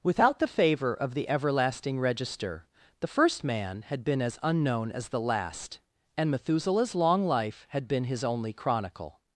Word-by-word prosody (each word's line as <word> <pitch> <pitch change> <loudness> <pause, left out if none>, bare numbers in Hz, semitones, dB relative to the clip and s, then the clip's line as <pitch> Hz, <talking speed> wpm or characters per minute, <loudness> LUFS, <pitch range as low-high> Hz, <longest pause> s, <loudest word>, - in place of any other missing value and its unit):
Without 235 +10 +5
the 315 - +3
favor 135 - +3
of 140 -3 -4
the 145 +1 -3
everlasting 135 -2 +1
register, 125 -10 -3 0.4
the 170 - -2
first 315 - +3
man 105 -6 -4
had 135 +1 -6
been 140 0 +1
as 120 -2 -2
unknown 135 -8 +1
as 125 +1 -7
the 125 - -2
last, 115 0 -3 0.4
and 155 -1 +2
Methuselah's 185 - +1
long 175 +3 +4
life 110 -9 -1
had 140 -3 -4
been 130 -3 0
his 125 -1 -4
only 115 -2 -2
chronicle. 110 -2 -4
135 Hz, 165 wpm, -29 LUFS, 120-160 Hz, 0.4 s, Without